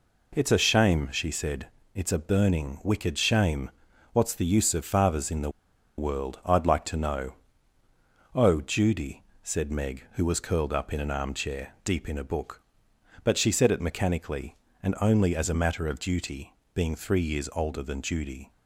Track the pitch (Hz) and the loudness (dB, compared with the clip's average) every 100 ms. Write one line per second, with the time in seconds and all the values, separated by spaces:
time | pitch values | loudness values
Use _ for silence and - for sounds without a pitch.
0 | _ _ _ - 131 107 - 113 110 82 | _ _ _ -4 2 4 4 4 6 4
1 | 65 - 80 - 76 69 - _ _ 98 | 0 -4 -6 -4 -4 -6 -10 _ _ -6
2 | 87 87 - 98 101 82 71 69 92 104 | -2 -4 0 4 4 2 -2 -6 -2 -2
3 | 90 73 - 113 92 73 65 _ _ _ | -2 -2 2 4 2 0 -6 _ _ _
4 | _ 120 113 - 85 104 - 82 - 98 | _ 0 0 0 2 4 2 -2 0 2
5 | 98 78 67 78 73 - _ _ _ - | 4 2 -4 -4 -4 -8 _ _ _ -6
6 | 76 69 67 - - 90 80 76 - 80 | -4 -2 -6 -8 2 4 4 2 0 -4
7 | 76 69 65 - _ _ _ _ _ _ | -2 -2 -6 -12 _ _ _ _ _ _
8 | _ _ _ 127 113 78 67 - 107 104 | _ _ _ 2 4 4 0 2 2 2
9 | 69 - _ _ - - 73 73 69 64 | -6 -10 _ _ -6 -4 -2 -2 -4 -8
10 | - - 85 87 - 82 73 71 - 76 | -10 -2 0 0 0 -2 0 -2 -4 -4
11 | 73 69 69 69 73 69 69 _ - 85 | -4 -4 -4 -6 -8 -8 -12 _ -4 -2
12 | - 73 69 80 67 - _ _ _ _ | -2 -8 -4 -6 -6 -16 _ _ _ _
13 | _ - - 120 113 - 120 95 85 - | _ -4 -2 2 0 4 4 2 -2 -2
14 | 92 85 - 71 67 _ _ _ 95 - | 0 0 -4 -8 -8 _ _ _ -6 0
15 | 104 110 92 78 78 82 82 - 80 69 | 2 4 4 2 0 2 0 0 -6 -4
16 | - 87 - 69 - _ _ - 82 78 | -2 -2 -4 -10 -12 _ _ -2 -2 -2
17 | - 95 82 76 69 - 78 76 69 67 | 0 0 2 -2 -4 -4 -4 -4 -6 -6
18 | - 82 69 65 71 _ | -4 -4 -6 -10 -16 _